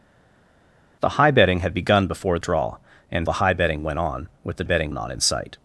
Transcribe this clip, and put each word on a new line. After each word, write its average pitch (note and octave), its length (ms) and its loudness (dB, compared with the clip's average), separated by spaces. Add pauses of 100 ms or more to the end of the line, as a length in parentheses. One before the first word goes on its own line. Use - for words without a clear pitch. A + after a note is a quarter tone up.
(1000)
The C3+ 80 2
high D3 220 4
betting F2+ 300 4
had F2 120 -2
begun F#2+ 340 2
before F2+ 320 -2
draw, D2+ 380 -2 (360)
and E2 160 -2
the D#2 100 -2
high F#2+ 200 2
betting D#2+ 280 0
went D#2 180 -4
on, D2 300 -6 (160)
with D2 140 -8
the F2+ 60 -4
betting E2 280 0
not A#1+ 180 -8
in B1 100 -10
sight. - 340 -4 (100)